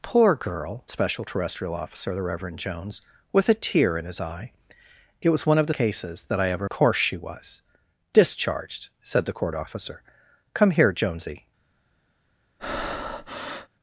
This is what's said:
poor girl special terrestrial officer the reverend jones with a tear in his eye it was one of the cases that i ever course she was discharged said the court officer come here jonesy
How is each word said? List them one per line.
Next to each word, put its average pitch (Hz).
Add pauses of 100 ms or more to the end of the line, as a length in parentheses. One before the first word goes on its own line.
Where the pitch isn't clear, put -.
poor 220
girl 90
special -
terrestrial 90
officer 85
the 95
reverend 87
jones 92 (300)
with 196
a 220
tear 101
in 82
his 90
eye 85 (680)
it 165
was 156
one 156
of 151
the 156
cases 98
that 95
i 92
ever 95
course -
she -
was - (500)
discharged - (140)
said -
the -
court 85
officer - (520)
come 208
here 139
jonesy 82 (2250)